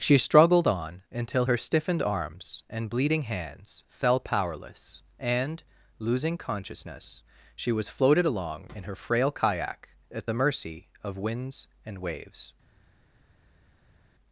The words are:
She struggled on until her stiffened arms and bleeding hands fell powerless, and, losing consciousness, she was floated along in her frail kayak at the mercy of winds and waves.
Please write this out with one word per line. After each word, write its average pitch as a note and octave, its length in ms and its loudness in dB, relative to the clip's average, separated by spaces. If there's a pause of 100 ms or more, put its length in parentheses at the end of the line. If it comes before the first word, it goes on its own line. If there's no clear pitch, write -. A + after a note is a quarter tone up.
She D3 160 6
struggled E3+ 500 6
on F2+ 440 -2
until B2 340 0
her B2 140 2
stiffened E3 440 0
arms F2 680 -4
and A2+ 200 -4
bleeding D3 340 0
hands G2 680 -8
fell B2+ 320 2
powerless, - 800 -4 (160)
and, C3 420 -2 (380)
losing B2+ 380 0
consciousness, - 840 -4 (360)
she - 160 0
was A2 160 0
floated D3+ 360 4
along F2+ 520 -2
in F#2+ 80 -10
her G2+ 100 -6
frail B2 380 0
kayak - 560 -2 (200)
at A#2 200 -6
the A2+ 80 0
mercy A#2 540 -2 (140)
of G2 140 -6
winds A#2 520 -4 (180)
and G2+ 100 -8
waves. - 560 -8 (1800)